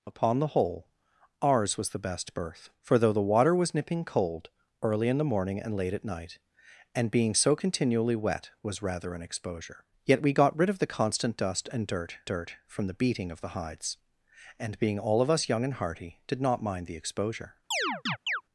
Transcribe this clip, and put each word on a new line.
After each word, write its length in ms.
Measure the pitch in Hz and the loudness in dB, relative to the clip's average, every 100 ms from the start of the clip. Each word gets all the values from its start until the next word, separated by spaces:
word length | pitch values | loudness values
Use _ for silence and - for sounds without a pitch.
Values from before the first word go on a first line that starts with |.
| - | -16
Upon 320 | - 117 123 | 0 2 2
the 80 | 151 | 2
whole, 400 | 143 90 85 - _ _ _ _ _ | 2 2 -2 -14 _ _ _ _ _
ours 340 | 143 127 101 - | 4 4 2 -2
was 120 | 101 | -4
the 100 | 98 | -4
best 340 | 95 90 - | -6 -6 -8
berth; 360 | - 82 - - _ | -6 -8 -10 -20 _
for 160 | - 123 | 4 6
though 160 | 110 | 6
the 80 | 107 | 4
water 320 | 101 110 143 | 4 6 6
was 220 | 180 170 | 4 2
nipping 280 | 151 - 170 | -2 -2 -4
cold, 460 | 165 - 87 82 - _ _ _ | 0 0 0 -4 -12 _ _ _
early 260 | 113 107 117 | 0 2 2
in 120 | 135 | 2
the 40 | |
morning 380 | 151 104 92 98 | 0 0 0 -4
and 140 | 117 | -4
late 180 | 104 90 | -2 -2
at 120 | 101 | -4
night, 340 | 113 85 82 - _ _ - - _ | -6 -8 -10 -16 _ _ -20 -20 _
and 160 | - 117 | -2 2
being 240 | 120 113 | 2 2
so 200 | 104 139 | 4 4
continually 600 | 147 190 - 135 117 117 | 2 0 0 2 2 2
wet 340 | 113 104 80 - _ | 0 0 -2 -8 _
was 180 | 107 92 | -8 -4
rather 320 | 101 90 90 | -4 -4 -6
an 80 | 85 | -10
exposure, 640 | 87 - 92 85 - - _ _ | -8 -8 -8 -10 -12 -18 _ _
yet 180 | - 135 | 2 4
we 100 | 147 | 4
got 240 | 139 143 151 | 6 4 4
rid 140 | 185 | 0
of 80 | 196 | 0
the 80 | - | -4
constant 500 | - 107 - 123 110 | 0 0 0 -2 -2
dust 320 | 98 90 - | -2 -2 -6
and 140 | 123 | -6
dirt 320 | 101 95 85 - | -4 -4 -6 -12
dirt 320 | - 92 85 - _ | -6 -6 -6 -14 _
from 180 | - 98 | -6 -6
the 60 | |
beating 400 | 90 127 113 90 | 0 0 0 -6
of 80 | 82 | -8
the 80 | 90 | -8
hides, 480 | 95 80 78 - - _ _ _ - - - | -6 -8 -8 -10 -10 _ _ _ -20 -20 -10
and 180 | 117 101 | -10 0
being 180 | 110 101 | 0 0
all 240 | 110 110 | 2 2
of 80 | 131 | 4
us 200 | 160 - | 2 0
young 160 | 117 | -2
and 100 | 131 | -2
hearty, 460 | 127 90 82 87 - - | -4 -6 -6 -12 -16 -8
did 120 | 127 | -2
not 220 | 135 120 | 0 0
mind 240 | 107 90 87 | -2 -6 -8
the 100 | 82 | -10
exposure. 600 | - - 104 113 - _ _ - - 719 - - - - _ | -8 -4 -4 -4 -12 _ _ -4 -4 -4 -6 -6 -6 -8 _